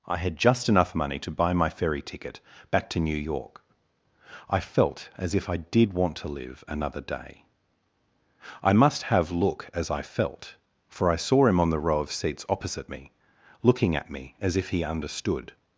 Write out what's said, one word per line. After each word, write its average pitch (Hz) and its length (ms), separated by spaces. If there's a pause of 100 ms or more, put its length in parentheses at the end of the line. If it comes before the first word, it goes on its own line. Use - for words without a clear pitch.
"I 87 100
had 85 200
just 127 300
enough 95 280
money 71 240
to - 120
buy 87 220
my 85 160
ferry 78 320
ticket - 380 (300)
back - 220
to 87 80
New 78 160
York. 73 480 (880)
I 98 100
felt - 580
as 92 180
if 92 140
I 87 80
did 101 360
want 90 240
to - 100
live 65 400
another 73 340
day. 67 440 (1200)
I 98 100
must 135 300
have 87 280
look 90 420
as 85 180
I 73 100
felt, - 540 (340)
for 90 220
I 82 40
saw 135 300
him 95 140
on 85 100
the 80 100
row 76 200
of 73 120
seats - 380
opposite 92 420
me, 69 240 (500)
looking 113 320
at 73 140
me 67 320
as 92 160
if 92 140
he 87 140
understood. 76 680 (240)